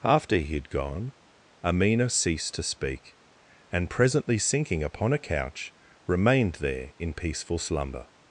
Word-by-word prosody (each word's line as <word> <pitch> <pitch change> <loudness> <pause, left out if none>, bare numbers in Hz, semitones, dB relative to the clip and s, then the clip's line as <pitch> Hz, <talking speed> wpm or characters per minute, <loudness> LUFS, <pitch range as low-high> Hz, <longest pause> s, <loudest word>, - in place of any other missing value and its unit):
After - - +5
he 75 +1 -3
had 75 -3 -5
gone, 80 - -5 0.5
Amina 100 +8 +3
ceased 85 -8 +2
to - - -4
speak; 65 0 -5 0.5
and, 90 0 -1
presently 125 -1 +3
sinking 105 - +1
upon 75 - -1
a - - +4
couch, - - -5 0.3
remained 100 - +4
there 65 -3 -4
in 85 -1 -5
peaceful 85 0 -4
slumber. 70 -7 -4
85 Hz, 135 wpm, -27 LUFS, 75-115 Hz, 0.5 s, After